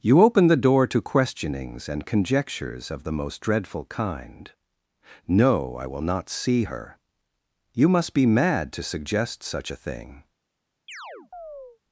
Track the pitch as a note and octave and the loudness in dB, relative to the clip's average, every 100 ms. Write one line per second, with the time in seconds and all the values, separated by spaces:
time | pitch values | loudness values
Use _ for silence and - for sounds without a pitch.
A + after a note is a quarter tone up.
0 | G#2 D3 A3+ G#3 F3 D3+ B2+ C3+ B2+ A#2 | 6 6 8 6 4 6 4 4 2 0
1 | - C#3 C3 - D#2 C2+ B1+ A#1+ - D2 | 0 0 0 -4 -6 -6 -8 -12 -8 -8
2 | - G#2+ F#2 C3+ C#3+ - C2 B1 - D2 | 0 0 2 -2 -2 -10 -10 -10 -10 -10
3 | D2+ D#2 C#2+ - - G#2+ F#2 E2 C#2+ - | -6 -6 -6 -6 -2 -2 -2 -10 -8 -6
4 | G#2+ C#2+ A#1+ - - _ _ _ _ _ | -6 -6 -12 -20 -20 _ _ _ _ _
5 | _ - - F#2+ C3 F#2+ B1+ B1 B1+ C#2 | _ -18 2 4 6 4 -2 -8 -8 -4
6 | E2 F#2 - - - B2 F#2+ A#1+ A1 - | -2 -4 -4 -6 0 0 0 -6 -12 -20
7 | _ _ _ _ _ _ _ A2+ D#3 F3+ | _ _ _ _ _ _ _ 2 4 4
8 | - - B2 A2 F3+ B2+ D2+ - - E2 | 2 2 4 6 4 0 -4 -8 -8 -8
9 | D2 G#2 A#2 - - D2+ - C#2 - A#1+ | -2 -2 -2 -8 -8 -8 -8 -10 -8 -10
10 | A#1 C#2 _ _ _ _ _ _ - - | -12 -18 _ _ _ _ _ _ -20 -16
11 | A5 A#4+ D4+ F5+ D#5+ C#5+ B4+ A4+ _ | -16 -18 -18 -18 -16 -16 -16 _ _